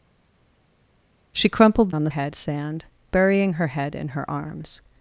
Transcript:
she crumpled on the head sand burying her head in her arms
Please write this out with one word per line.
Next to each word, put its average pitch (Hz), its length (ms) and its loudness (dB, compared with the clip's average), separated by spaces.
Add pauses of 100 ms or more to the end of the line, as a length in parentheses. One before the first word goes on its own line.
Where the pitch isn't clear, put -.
(1300)
she - 140 2
crumpled 220 420 6
on 156 140 -2
the 151 80 -2
head 143 280 -6
sand 151 480 -6 (280)
burying 196 420 4
her 160 140 0
head 143 280 -4
in 143 140 -8
her 139 200 -8
arms 151 520 -8 (200)